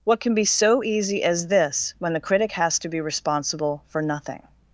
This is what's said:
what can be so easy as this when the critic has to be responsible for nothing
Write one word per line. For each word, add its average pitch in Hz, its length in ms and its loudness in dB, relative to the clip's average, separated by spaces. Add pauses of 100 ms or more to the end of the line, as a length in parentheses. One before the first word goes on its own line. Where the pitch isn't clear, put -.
what 220 160 2
can 233 140 0
be 214 120 2
so 220 380 2
easy 208 400 -2
as 170 220 0
this 170 540 0
when 170 140 -2
the 160 60 -2
critic 208 340 0
has 165 260 0
to - 100 -6
be 160 140 -4
responsible 151 880 -2
for 156 100 -2
nothing 147 420 -4 (320)